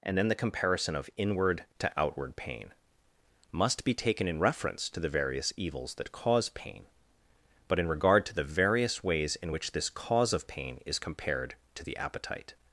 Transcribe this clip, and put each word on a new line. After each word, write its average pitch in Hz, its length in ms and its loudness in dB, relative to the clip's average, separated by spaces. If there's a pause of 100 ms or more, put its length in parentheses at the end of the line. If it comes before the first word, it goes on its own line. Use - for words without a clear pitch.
And 95 140 0
then 101 120 4
the 110 60 4
comparison 92 600 0
of 71 220 -4
inward 95 460 2 (160)
to - 160 0
outward 69 400 0
pain 57 380 -10 (760)
must 98 320 2
be 127 100 2
taken 107 340 0
in 80 120 -2
reference - 500 0
to - 100 -8
the 82 100 0
various 67 480 0
evils 69 380 -6
that - 160 -8
cause 117 380 2
pain; - 360 -12 (840)
but 90 120 2
in 85 80 2
regard 95 380 6
to - 80 -8
the 76 100 0
various 98 600 2
ways 80 340 2
in 82 160 -4
which - 220 -4
this 80 160 -2
cause 117 440 2
of 87 140 -2
pain 64 380 -10
is - 140 -4
compared 67 560 -4 (200)
to - 80 -10
the - 140 -8
appetite. - 580 -8 (180)